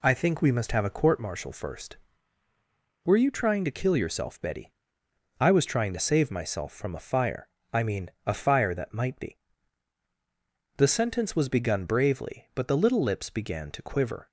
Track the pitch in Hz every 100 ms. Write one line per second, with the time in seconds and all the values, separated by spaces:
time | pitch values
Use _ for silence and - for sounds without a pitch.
0 | 135 127 170 160 151 120 110 113 101 -
1 | 156 156 107 87 65 - 71 - - -
2 | _ _ _ _ _ _ _ _ _ _
3 | 170 208 269 - 226 208 170 - 190 160
4 | 101 - - - 82 - - _ _ _
5 | _ _ _ _ 139 190 - 127 104 92
6 | - 156 147 90 82 - 73 - 98 87
7 | - 131 120 - - _ _ 117 113 101
8 | 92 _ - 101 - 139 101 87 - 107
9 | 127 - - _ _ _ _ _ _ _
10 | _ _ _ _ _ _ _ - 139 -
11 | 233 240 214 170 131 127 120 101 90 113
12 | 139 135 - - _ - 127 139 220 247
13 | 123 92 - - 104 80 73 - - 143
14 | 120 98 -